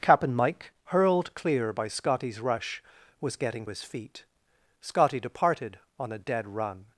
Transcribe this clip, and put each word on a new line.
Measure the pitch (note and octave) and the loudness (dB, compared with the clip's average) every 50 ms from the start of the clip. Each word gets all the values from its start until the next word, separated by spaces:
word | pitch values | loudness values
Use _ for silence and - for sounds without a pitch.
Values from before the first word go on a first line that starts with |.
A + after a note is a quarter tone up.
Cap'n | - - D#3 - E3+ C#3+ B2 | 10 8 6 8 6 -2 2
Mike, | A#2+ B2 C#3+ F3+ _ - - _ _ _ | 2 2 2 0 _ -16 -20 _ _ _
hurled | - F3 F#3 F#3+ F#3+ F3+ F3+ F3 - _ | 0 2 4 4 4 4 2 0 -4 _
clear | - - E3+ D3 B2+ A#2 A2 | -4 -2 0 0 2 0 -2
by | G2+ - A2 | -2 -4 -6
Scotty's | G#2+ - - - D3 C3 B2 - B2 G#2+ A2 | -4 -6 -4 -2 0 -2 0 -2 -8 -8 -4
rush, | A2+ B2+ A#2 A2+ - - - - _ - - - - _ _ _ | -2 -2 -2 -2 -4 -10 -12 -12 _ -20 -20 -20 -20 _ _ _
was | - C3+ - | -8 -8 -4
getting | _ C#3 A#2 A2 A#2 A2 G#2+ | _ -4 -4 -4 -6 -10 -10
his | G2 - | -12 -12
feet. | - - - B2 G#2+ G#2+ _ - - _ _ _ _ _ _ _ _ _ _ _ | -12 -12 -12 -12 -12 -12 _ -20 -20 _ _ _ _ _ _ _ _ _ _ _
Scotty | - - - F3+ D#3 C#3 C#3+ B2 | -18 -4 4 4 4 4 4 -4
departed | G#2+ A#2+ _ - F3 F3 D#3 - C3 G#2+ F#2+ - _ _ _ - | -8 -8 _ 2 2 2 2 0 -4 -12 -12 -16 _ _ _ -10
on | C3 A2+ | -8 -8
a | A2 G#2+ | -8 -10
dead | F#2 - B2 A2+ G#2 | -6 -4 -4 -4 -4
run. | G2+ G2+ A2 A2 G#2 F#2+ F#2+ F#2+ A2 _ | -6 -6 -6 -6 -6 -6 -10 -18 -20 _